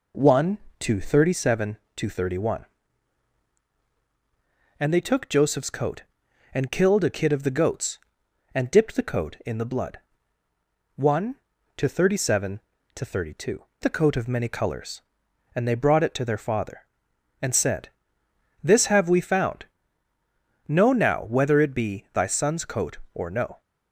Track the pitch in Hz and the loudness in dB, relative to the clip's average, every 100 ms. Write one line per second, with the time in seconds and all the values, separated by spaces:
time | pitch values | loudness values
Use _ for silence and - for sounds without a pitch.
0 | _ - 143 131 170 208 - _ - 101 | _ 4 6 6 2 -4 -12 _ -2 -2
1 | - 147 156 180 135 113 104 107 _ - | 2 2 2 0 -2 -2 -4 -8 _ -8
2 | 110 - 92 90 110 95 - _ _ _ | -8 -4 -4 -2 -4 -6 -10 _ _ _
3 | _ _ _ _ _ _ _ _ _ _ | _ _ _ _ _ _ _ _ _ _
4 | _ _ _ _ _ _ _ _ 147 175 | _ _ _ _ _ _ _ _ 0 0
5 | - 262 - 139 147 - - - 87 - | 2 -2 2 2 2 0 -8 -6 -6 -6
6 | - _ _ _ _ 135 131 - 185 208 | -18 _ _ _ _ -6 -4 2 4 4
7 | 165 - 156 143 139 131 156 - - - | 0 0 0 0 -2 0 0 0 -8 -10
8 | _ _ _ _ _ - 127 208 220 - | _ _ _ _ _ -4 4 4 4 -4
9 | - - 78 - - 113 117 123 87 - | -2 -4 -4 -8 -8 -6 -4 -4 -6 -10
10 | _ _ _ _ _ _ _ _ _ - | _ _ _ _ _ _ _ _ _ -2
11 | 143 147 214 277 _ _ _ - 139 - | 0 0 -2 -10 _ _ _ -4 -4 2
12 | 185 202 - 104 98 98 _ _ _ - | 0 2 0 -2 -2 -10 _ _ _ -14
13 | - 98 78 - - 101 _ _ - - | -6 -6 -6 -8 -8 -10 _ _ -4 2
14 | 151 143 117 120 117 - 104 65 - - | 0 0 -4 -4 -4 -4 -4 -4 -12 -18
15 | _ _ _ _ _ - 120 120 143 156 | _ _ _ _ _ -4 -2 0 4 4
16 | 156 - 117 107 - 107 87 - _ _ | 2 -2 -4 -4 -2 -4 -4 -12 _ _
17 | _ _ _ _ 135 - 139 90 - _ | _ _ _ _ -2 0 0 -2 -8 _
18 | _ _ _ _ _ _ 143 233 - 202 | _ _ _ _ _ _ 4 4 6 2
19 | 170 180 - 190 147 - - _ _ _ | 4 2 2 0 0 -4 -20 _ _ _
20 | _ _ _ _ _ _ - 156 226 254 | _ _ _ _ _ _ -2 4 4 4
21 | 127 80 107 123 139 147 151 127 110 98 | 2 0 -2 0 4 4 4 0 -4 -6
22 | _ - 95 - 147 165 - - 87 - | _ -2 0 0 -2 -4 -6 -4 -4 -8
23 | - - 87 104 117 - _ _ _ | -14 -8 -6 -4 -6 -8 _ _ _